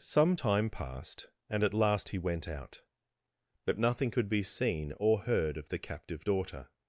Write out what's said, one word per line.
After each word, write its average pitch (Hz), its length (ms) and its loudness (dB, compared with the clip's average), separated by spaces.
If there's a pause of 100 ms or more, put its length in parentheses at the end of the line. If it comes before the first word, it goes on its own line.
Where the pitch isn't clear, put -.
Some 165 320 4
time 107 360 2
passed - 600 -8 (180)
and 107 120 0
at 101 120 4
last 107 360 2
he 98 100 -4
went 85 280 -2
out; 71 360 -10 (800)
but 90 120 0
nothing 120 340 0
could 110 180 0
be 104 140 0
seen 80 560 -2
or 107 220 4
heard 82 360 0
of 76 120 -10
the 82 100 -2
captive - 480 -8
daughter. 92 440 -2 (200)